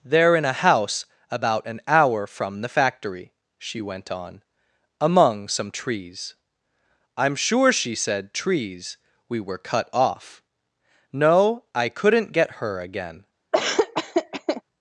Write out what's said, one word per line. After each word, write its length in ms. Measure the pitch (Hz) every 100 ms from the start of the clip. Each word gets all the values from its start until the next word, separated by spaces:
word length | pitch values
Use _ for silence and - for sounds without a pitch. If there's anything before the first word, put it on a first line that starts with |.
"They're 320 | 127 160 170
in 100 | 170
a 80 | 143
house 520 | 127 180 131 101 - - _ _
about 380 | 120 117 110 117
an 120 | 113 -
hour 380 | 156 143 110
from 360 | 101 - 98 101
the 80 | 120
factory," 640 | - 131 - 104 90 - _ _ _
she 240 | - -
went 260 | 98 95 -
on, 320 | 92 90 90 _ _ _ _ _ _
"among 480 | 156 180 143 104 101
some 220 | - 104
trees. 640 | - - 110 87 90 - _ _ _ _ _ _ _ _
I'm 200 | - 139
sure 360 | 139 - 240 262
she 220 | - 127
said 400 | 107 - 101 98
trees. 640 | - 190 175 104 90 90 - _ _ _
We 100 | 117
were 200 | 95 92
cut 320 | - 120 -
off. 480 | 120 123 92 - - _ _ _ _ _ _ _
No, 520 | 135 151 175 208 233 _
I 140 | 123 120
couldn't 420 | - 208 226 208
get 300 | 165 - -
her 200 | 113 92
again... 440 | 90 95 87 80 _ _ _ - - - 427 - - 330 - - - 254 _ _